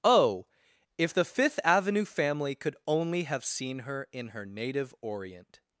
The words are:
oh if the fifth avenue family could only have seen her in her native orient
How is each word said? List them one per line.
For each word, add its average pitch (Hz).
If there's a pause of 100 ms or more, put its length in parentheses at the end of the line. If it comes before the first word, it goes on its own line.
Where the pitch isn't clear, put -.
oh 135 (500)
if 165
the 180
fifth -
avenue 196
family 147
could 143 (100)
only 165
have 143
seen 131
her 135
in 123
her 104
native 123
orient 95 (180)